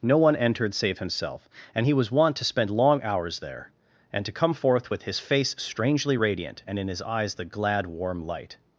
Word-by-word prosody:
No 130 +6 +5
one 155 -1 +7
entered 115 -5 +1
save - - 0
himself, - - -5 0.3
and 115 +3 +2
he 145 - +5
was 130 -5 +2
wont 155 +1 +4
to 125 - -3
spend 110 -2 +1
long 135 +5 +5
hours 90 -6 -2
there, - - -12 0.4
and 100 0 -2
to 110 - -4
come 165 +5 +2
forth 125 -5 +1
with - - -4
his - - -3
face 140 -1 +1
strangely 140 +3 +1
radiant 100 -7 -1
and 100 +1 -5
in 95 -1 -3
his 90 - -6
eyes 110 -3 -3
the - - -8
glad, 105 +1 -1
warm 85 0 -6
light. 85 - -9
110 Hz, 210 wpm, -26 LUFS, 100-140 Hz, 0.4 s, one